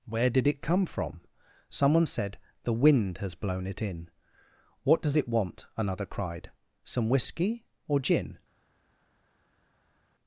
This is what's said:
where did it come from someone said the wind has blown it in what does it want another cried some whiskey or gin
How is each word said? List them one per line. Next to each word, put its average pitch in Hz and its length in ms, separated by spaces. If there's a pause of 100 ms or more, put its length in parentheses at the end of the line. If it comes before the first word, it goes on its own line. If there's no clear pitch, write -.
where 117 240
did 123 180
it 143 140
come 185 240
from - 360 (480)
someone 156 380
said 101 320 (240)
the 117 100
wind 117 460
has 98 160
blown 92 320
it 95 160
in 85 260 (720)
what 156 220
does 143 120
it 147 140
want 107 380 (100)
another 98 300
cried 85 420 (340)
some 113 240
whiskey 165 600 (220)
or 147 100
gin 101 400 (1900)